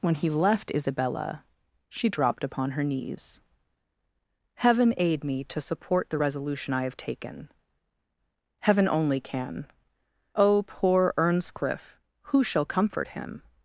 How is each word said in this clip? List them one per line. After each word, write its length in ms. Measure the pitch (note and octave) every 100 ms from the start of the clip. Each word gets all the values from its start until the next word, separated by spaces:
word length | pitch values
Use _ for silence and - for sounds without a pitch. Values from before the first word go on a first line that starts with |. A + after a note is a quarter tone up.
When 140 | F3
he 140 | D#3 E3
left 420 | D3+ F#3 G#3+ -
Isabella 720 | D3+ C#3+ C3+ B2+ A#2 - - _ _ _ _ _
she 220 | - A3
dropped 340 | - B2+ -
upon 280 | C#3 - C3+
her 120 | C#3
knees 580 | C#3+ C3+ - - - - _ _ _ _ _ _ _ _ _ _ _
"Heaven 380 | - A#3+ A#3 A#3+ -
aid 280 | F3 D3+
me 220 | D3 C3+
to 160 | C#3 D3+
support 480 | - E3 - F3+ -
the 100 | D3+
resolution 580 | C#3+ C#3 C#3+ C#3+ -
I 100 | C3
have 120 | C3 -
taken 540 | - B2 A2+ C3 D3 _ _ _ _ _ _ _ _ _ _ _
Heaven 280 | - G3+ G3
only 320 | D#3 D3+ C3+
can 460 | - C3 B2+ - C#3+ _ _ _ _ _ _
O, 280 | - G3+ G#3
poor 520 | G3+ - F#3 F#3 F#3 -
Earnscliff! 800 | E3+ F3 - - C3+ - - _ _ _
who 220 | - C#4
shall 220 | B3 D#3+ D3
comfort 420 | F3+ G#3 - -
him? 340 | - B2+ - - _